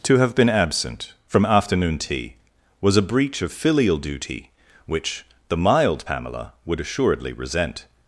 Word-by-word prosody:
To 135 - +6
have 130 -2 +3
been 120 -1 +5
absent 90 -9 -1
from 100 - +4
afternoon 95 -7 +2
tea - - -6 0.4
was 100 +1 +4
a 105 - +6
breach 135 +7 -1
of - - -4
filial 145 - +2
duty 70 -1 -8 0.4
which 80 0 -4 0.2
the 85 - -1
mild 85 - +3
Pamela - - -7
would - - -3
assuredly - - -1
resent. 65 +1 -4
100 Hz, 150 wpm, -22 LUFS, 75-120 Hz, 0.4 s, To